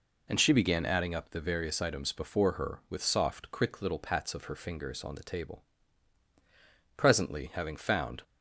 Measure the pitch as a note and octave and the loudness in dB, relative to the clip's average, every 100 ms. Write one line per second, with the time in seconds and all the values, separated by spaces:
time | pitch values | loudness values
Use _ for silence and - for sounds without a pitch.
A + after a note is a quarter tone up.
0 | _ _ - - - C3+ F2 E2+ - F#2 | _ _ -4 2 6 6 6 2 2 0
1 | F2 E2 - E2+ D#2 E2+ D#2+ - E2+ C#2+ | 0 -4 -4 -6 -2 -2 -2 -2 -2 -2
2 | C#2 - D#2+ G2+ G2 - - - _ - | -6 -6 -2 4 4 2 -4 -6 _ -4
3 | - G#2+ D2 - - - A#2 - G2 D#2+ | 0 2 2 -2 -14 -2 -2 0 -4 -4
4 | - D#2+ - - - - - D#2+ C#2 - | -2 -2 -2 -8 -8 -8 -6 -6 -6 -6
5 | - D#2 - F2+ D#2 - _ _ _ _ | -8 -8 -6 -6 -6 -12 _ _ _ _
6 | _ _ _ _ _ _ - _ _ - | _ _ _ _ _ _ -20 _ _ 2
7 | C#3+ A#2+ F2+ D2+ C2+ - D#2+ D2+ - G2 | 6 6 2 -4 -6 -4 -4 -4 0 0
8 | C2 B1+ - _ | 0 -6 -14 _